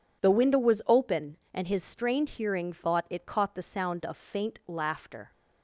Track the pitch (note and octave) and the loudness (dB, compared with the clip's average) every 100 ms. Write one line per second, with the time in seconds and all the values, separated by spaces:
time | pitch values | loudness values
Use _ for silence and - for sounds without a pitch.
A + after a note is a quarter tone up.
0 | _ _ G3 G#3 C4+ C4+ A#3+ G#3+ - A#3+ | _ _ 4 6 4 4 4 2 4 2
1 | B3+ E3 D3 D3+ _ - F3 F#3+ - - | 4 -4 -4 -16 _ -8 -4 0 0 0
2 | A#3+ C4 D4 - G#3+ F#3+ F3 E3+ E3+ E3+ | -2 -2 -2 -4 -4 -2 -4 -4 0 0
3 | - F3+ - G#3+ G3 - - G3+ F#3 F3 | -2 -10 -4 -2 -2 -2 -4 -2 -4 -4
4 | - E3 - G3+ G#3+ - - E3 D3+ D#3 | -8 -12 -8 -6 -6 -8 -12 -4 -4 -6
5 | - A2+ G#2 _ _ _ | -12 -18 -18 _ _ _